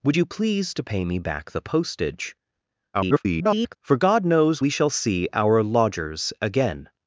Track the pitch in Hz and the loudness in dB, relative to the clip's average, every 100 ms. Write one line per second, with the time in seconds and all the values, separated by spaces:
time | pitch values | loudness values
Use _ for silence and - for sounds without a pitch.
0 | 135 156 170 - 220 202 190 - 127 104 | 2 2 0 0 0 0 -2 -6 -4 -2
1 | 87 90 85 76 - - - 160 170 - | 0 -2 -4 -6 -6 -10 -2 -2 -2 -4
2 | 78 - - - _ _ _ _ _ 98 | -6 -6 -14 -14 _ _ _ _ _ -2
3 | 95 113 98 82 202 214 233 - - 131 | 0 2 2 0 0 0 -4 -10 -2 2
4 | 185 220 175 165 156 160 139 - 147 - | 4 2 2 2 2 2 -2 0 0 0
5 | 117 90 87 - 107 110 107 117 110 90 | -2 0 -2 0 4 4 4 2 2 0
6 | 78 80 - - 107 131 123 73 - _ | -8 -6 -8 -4 -2 0 -2 -4 -14 _